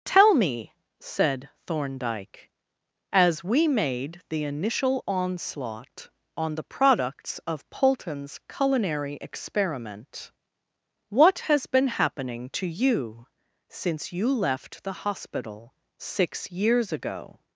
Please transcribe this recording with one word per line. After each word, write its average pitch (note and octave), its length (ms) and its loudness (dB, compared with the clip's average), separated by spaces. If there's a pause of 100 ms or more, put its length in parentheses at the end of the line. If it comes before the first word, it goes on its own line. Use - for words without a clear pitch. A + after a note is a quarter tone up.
"Tell G#4 300 4
me," C#3 400 0 (260)
said C#3 500 -2 (180)
Thorndyke, C3 840 -4 (640)
as F3+ 300 4
we B3+ 240 2
made E3 640 -2
the D#3 140 -2
initial G3 640 -2
onslaught E3+ 1000 -4 (260)
on D#3 200 -2
the D3+ 80 -6
products F3+ 840 2
of D#3+ 240 -4
Polton's D3+ 720 0 (100)
culinary E3+ 720 0
experiment, B2 1080 -4 (760)
"what D4 320 6
has D4 260 2
been C4 200 2
happening C3 640 -2
to - 160 -4
you E3 600 0 (420)
since - 420 -4
you G#3 220 0
left D#3 500 -2
the F#3+ 200 -8
hospital A#2 720 -6 (240)
six - 520 -4
years G#3+ 420 0
ago?" G#2 500 -6 (140)